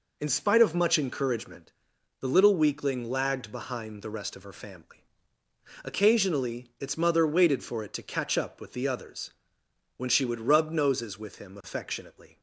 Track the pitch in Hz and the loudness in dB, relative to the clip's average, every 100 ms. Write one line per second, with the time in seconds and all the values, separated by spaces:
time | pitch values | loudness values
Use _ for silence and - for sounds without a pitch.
0 | _ _ 151 - - 226 208 170 170 - | _ _ -4 -2 2 6 6 4 2 2
1 | 135 - 135 117 92 87 - _ _ _ | 0 -2 0 0 -4 -16 -18 _ _ _
2 | _ _ 127 160 202 180 151 139 143 127 | _ _ 2 6 6 6 4 4 -2 -2
3 | 117 131 135 135 104 117 104 120 110 104 | -2 -2 0 -2 -4 -10 -6 -6 -6 -8
4 | 107 107 101 98 98 - 107 90 - - | -6 -6 -8 -10 -14 -12 -12 -14 -18 -20
5 | _ _ _ _ _ _ - - - - | _ _ _ _ _ _ -20 -12 -10 2
6 | 202 233 185 147 123 120 123 _ 135 - | 4 4 2 0 -2 -4 -12 _ -8 0
7 | 170 165 160 160 175 131 - 117 104 - | 2 4 2 4 4 2 -2 -6 -6 -10
8 | - 165 147 - 113 - 101 123 135 120 | -6 -6 -2 -2 -4 -10 -10 -4 -4 -4
9 | 82 - - _ _ _ _ _ _ - | -8 -14 -14 _ _ _ _ _ _ -8
10 | 127 - 127 117 113 151 156 160 143 120 | -2 0 0 -2 4 2 4 0 2 0
11 | 113 95 104 - 95 101 - 131 - - | -4 -8 -10 -10 -14 -12 -8 -8 -6 -10
12 | 87 - 76 _ | -10 -18 -20 _